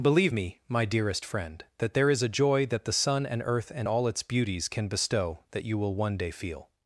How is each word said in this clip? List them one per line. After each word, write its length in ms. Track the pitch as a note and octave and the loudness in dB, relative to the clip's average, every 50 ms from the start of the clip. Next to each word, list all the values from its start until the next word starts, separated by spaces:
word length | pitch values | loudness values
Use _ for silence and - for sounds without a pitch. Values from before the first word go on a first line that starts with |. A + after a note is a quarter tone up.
Believe 320 | B2 C#3+ D3 E3+ F#3+ E3+ | 4 4 4 6 4 4
me, 300 | B2 G#2 F#2 F2 - _ _ - | 2 0 -2 -4 -8 _ _ -2
my 160 | B2 A#2 A2+ | 0 0 0
dearest 400 | G#2 G#2+ A2+ G#2+ G#2 F#2 - - | 2 2 2 2 0 -2 -4 -6
friend, 400 | - - G#2 F2 D#2+ E2+ F2 - _ _ - | -4 -6 -6 -6 -6 -10 -14 -18 _ _ -4
that 140 | A#2 A2 - | -4 0 2
there 160 | C3+ C#3 C#3+ | 4 4 4
is 140 | C#3+ A#2 B2 | 4 2 0
a 60 | A#2 | -2
joy 360 | G2+ - C#3 C#3 C#3 C3+ C#3 | 2 2 2 4 4 2 2
that 180 | B2 A#2+ A2 _ | 0 -2 -2 _
the 80 | - - | -2 -2
sun 320 | - - C#3+ C#3 C#3 C#3 | 0 0 2 0 0 0
and 180 | C3+ B2 A#2 - | -2 -4 -2 0
earth 240 | A#2+ A#2+ A#2+ A2 - - | 0 0 0 -2 -4 -6
and 140 | C3 A2 | -4 -2
all 200 | A2 A2 A#2+ B2 | 0 0 2 0
its 140 | A#2 G#2+ - | 0 -2 -2
beauties 480 | - - A#2+ B2 A#2+ G2+ F#2 F2 - - | -6 -2 0 0 0 0 -2 -4 -4 -4
can 200 | - A#2 G#2+ G2 | -4 -4 -2 -2
bestow 500 | G2+ F#2+ - - - G#2+ F#2 E2+ D#2+ - _ _ | -2 -2 -2 0 0 0 0 0 -4 -8 _ _
that 120 | - G#2+ - | -8 -6 -4
you 140 | A2 A2 G#2 | -2 -2 0
will 160 | G#2 G2+ F#2+ | 0 -2 0
one 240 | G2 G#2+ G#2+ G2+ F#2 | -2 -2 -2 0 -2
day 120 | F#2 E2+ | -4 -4
feel. 380 | - - - F2 D#2 C#2 - _ _ _ _ | -6 -6 -8 -8 -8 -8 -12 _ _ _ _